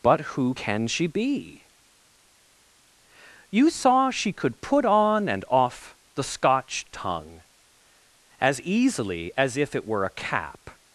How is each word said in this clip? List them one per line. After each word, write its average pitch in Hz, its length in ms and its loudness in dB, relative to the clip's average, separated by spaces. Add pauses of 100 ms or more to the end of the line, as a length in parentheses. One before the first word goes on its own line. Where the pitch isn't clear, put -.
But 147 200 4
who 127 340 -4
can 113 360 -4
she 170 200 -2
be? 202 560 -6 (1900)
You 269 200 4
saw 262 400 4
she 220 220 -4
could - 300 -4
put 285 240 2
on 214 420 4
and 123 220 -2
off - 480 0 (180)
the 139 80 -4
Scotch - 680 -2
tongue 82 500 -8 (1000)
as 131 220 0
easily 131 760 -2
as 131 200 2
if 143 180 -2
it 127 120 -4
were 104 180 -2
a 95 60 -4
cap. - 600 -8 (240)